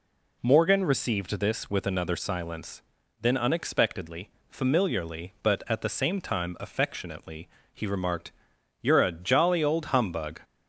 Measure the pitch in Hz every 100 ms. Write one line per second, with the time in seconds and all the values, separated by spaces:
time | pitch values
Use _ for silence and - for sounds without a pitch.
0 | _ _ _ _ 123 147 165 196 180 135
1 | - 104 92 95 101 110 - 101 98 92
2 | 85 87 - 90 85 82 - - _ _
3 | _ _ 113 127 120 170 - - 113 -
4 | 85 85 - _ _ - 131 156 196 107
5 | 85 82 87 _ 110 101 - - 98 -
6 | 139 196 - 95 87 90 98 - 143 -
7 | 85 80 - 80 82 _ _ - 104 98
8 | 90 85 - _ _ _ _ _ 120 151
9 | 98 85 90 131 175 175 147 160 156 131
10 | 104 85 76 76 - _